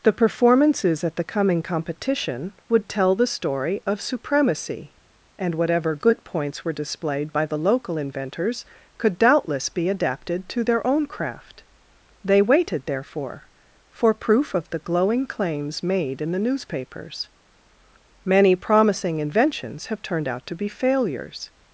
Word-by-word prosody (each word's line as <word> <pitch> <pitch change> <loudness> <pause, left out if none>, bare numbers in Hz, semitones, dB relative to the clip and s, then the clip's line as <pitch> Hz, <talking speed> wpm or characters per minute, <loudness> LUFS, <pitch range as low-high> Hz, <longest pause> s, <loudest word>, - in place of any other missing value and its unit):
The 220 - +6
performances 240 - +4
at 170 - -2
the 170 - -2
coming 195 -2 +1
competition 170 - -4 0.2
would 225 -2 +2
tell 190 -2 +3
the 245 +4 +3
story 165 - -2
of 200 0 -2
supremacy, 280 +1 -1 0.4
and 180 -4 -2
whatever 165 -1 0
good 230 +10 +2
points 150 -2 -5
were 165 - -1
displayed 150 0 -4
by 155 0 +1
the 150 0 -4
local 180 0 0
inventors 145 - -4 0.3
could 215 -7 0
doubtless 225 - +4
be 175 0 -2
adapted 180 +1 -3
to 240 -2 -1
their 230 0 +1
own 290 +4 +2
craft. - - -9 0.6
They 195 +1 +5
waited, 205 - +3
therefore, 135 -1 -7 0.4
for 225 -2 +3
proof 220 +5 +1
of 175 -4 -2
the 165 - -3
glowing 185 - 0
claims 160 - -4
made 170 -7 -1
in 160 +3 -3
the 185 - -1
newspapers. 215 - -5 1.0
Many 190 0 +6
promising 205 -5 +3
inventions 160 - 0
have 215 -1 -6
turned 160 -7 -3
out 125 0 -6
to 175 - -7
be 205 +3 -4
failures. 255 +4 -2
185 Hz, 145 wpm, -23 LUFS, 155-225 Hz, 1.0 s, The